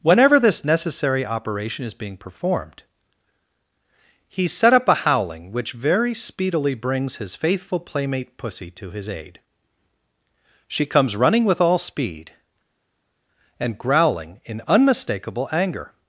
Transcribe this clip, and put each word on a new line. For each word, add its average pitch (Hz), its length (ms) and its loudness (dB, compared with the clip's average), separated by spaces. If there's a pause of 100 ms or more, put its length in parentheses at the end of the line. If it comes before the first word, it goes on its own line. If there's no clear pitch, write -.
Whenever 254 380 6
this 226 260 2
necessary 143 600 0
operation 110 600 -4
is 110 80 -8
being 101 240 -10
performed, 95 680 -6 (1400)
he 185 200 -2
set 233 260 2
up 254 140 0
a 165 160 0
howling 92 480 -2
which 117 220 -6
very 180 400 -2
speedily 170 600 -4
brings 131 440 -4
his - 180 -6
faithful 180 460 -2
playmate 135 580 -6
pussy 98 340 -8
to 92 200 -12
his 101 180 -8
aid. 82 300 -10 (1300)
She - 180 -2
comes 135 320 2
running 185 280 4
with 190 160 2
all 175 180 4
speed, 85 540 -4 (1300)
and 117 180 -4
growling 117 680 0
in 110 220 -8
unmistakable 131 840 2
anger. 156 440 -4 (140)